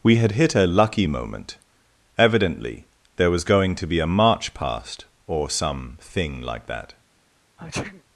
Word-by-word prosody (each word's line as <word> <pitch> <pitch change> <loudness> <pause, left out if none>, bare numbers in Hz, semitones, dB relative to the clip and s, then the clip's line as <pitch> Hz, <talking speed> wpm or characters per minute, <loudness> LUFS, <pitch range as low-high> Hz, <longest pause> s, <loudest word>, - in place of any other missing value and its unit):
We 115 +1 +7
had 115 -2 +3
hit 160 +8 +2
a 95 - +6
lucky 105 +3 +3
moment, 70 -8 -6 0.6
evidently 115 -6 +2 0.3
there 90 -1 +4
was 85 0 0
going 95 -3 +3
to 95 - -7
be 85 +1 0
a 80 - 0
march 110 +5 +3
past - - -8 0.2
or 75 -3 -3
some 65 -4 -4
thing 65 -4 -6
like - - -9
that. - - -10
95 Hz, 145 wpm, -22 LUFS, 80-110 Hz, 0.6 s, We